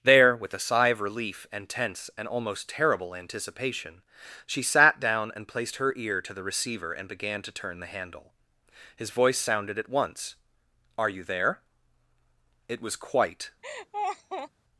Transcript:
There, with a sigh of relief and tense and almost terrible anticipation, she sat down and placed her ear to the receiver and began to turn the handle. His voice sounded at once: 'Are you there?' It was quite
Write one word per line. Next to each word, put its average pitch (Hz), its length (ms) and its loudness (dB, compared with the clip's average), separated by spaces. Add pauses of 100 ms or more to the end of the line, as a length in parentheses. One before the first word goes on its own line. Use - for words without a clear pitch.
There, 127 320 10
with 104 200 -8
a 95 40 -10
sigh 120 280 4
of 113 140 2
relief 104 500 -6
and 101 180 -10
tense 110 480 -6
and 107 100 -8
almost 110 420 -6
terrible 98 440 0
anticipation, 92 880 -8 (460)
she 135 160 -4
sat 147 360 6
down 110 360 0
and 107 120 -10
placed 120 280 -6
her 135 200 0
ear 107 280 -4
to - 100 -12
the 95 100 -10
receiver 95 480 -6
and 95 160 -10
began 101 360 -8
to - 80 -12
turn 90 280 -10
the 87 120 -12
handle. 90 420 -12 (600)
His 110 160 -8
voice 127 260 4
sounded 104 400 0
at 110 120 -6
once: 120 480 -2 (600)
'Are 110 120 0
you 92 160 -6
there?' 95 380 -2 (1040)
It 117 120 -8
was 110 140 -6
quite - 560 -2 (1300)